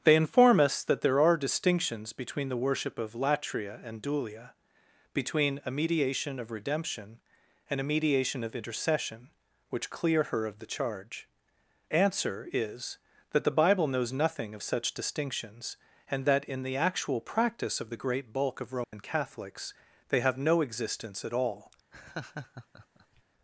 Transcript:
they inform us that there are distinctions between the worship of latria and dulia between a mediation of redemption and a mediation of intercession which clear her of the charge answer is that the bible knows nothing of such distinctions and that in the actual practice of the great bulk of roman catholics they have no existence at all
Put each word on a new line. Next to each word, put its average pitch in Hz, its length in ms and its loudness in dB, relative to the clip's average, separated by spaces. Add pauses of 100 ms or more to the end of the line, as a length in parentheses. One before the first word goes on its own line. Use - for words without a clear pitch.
they 156 120 10
inform 208 440 8
us 143 240 4
that 135 180 2
there 139 180 4
are 165 180 6
distinctions 139 720 0
between 135 380 -6
the 127 80 -2
worship 131 400 -2
of 110 160 -6
latria 123 720 -2
and 113 160 -8
dulia 123 500 -4 (640)
between 143 500 0
a - 60 -4
mediation 139 680 -2
of 117 100 -8
redemption 113 720 -6 (500)
and 135 100 -2
a 135 40 -2
mediation 143 600 0
of 113 120 -6
intercession 120 720 -4 (400)
which - 220 -4
clear 160 320 2
her 113 240 -2
of 104 100 -8
the 110 80 -12
charge 110 600 -6 (640)
answer 151 600 0
is 117 460 -4 (320)
that - 140 2
the 147 80 4
bible 165 360 4
knows 127 240 0
nothing 127 440 -2
of 104 80 -10
such - 320 -2
distinctions 120 800 -6 (340)
and 135 140 -2
that 139 220 4
in 131 160 -6
the 131 160 -4
actual 143 420 0
practice 226 580 -2
of 110 120 -6
the 113 80 -6
great 123 400 -4
bulk 135 260 0
of 123 120 -8
roman 120 280 -4
catholics - 720 -6 (360)
they 127 120 4
have 127 160 4
no 160 240 4
existence 113 640 -4
at 113 80 -4
all 117 400 -2 (1700)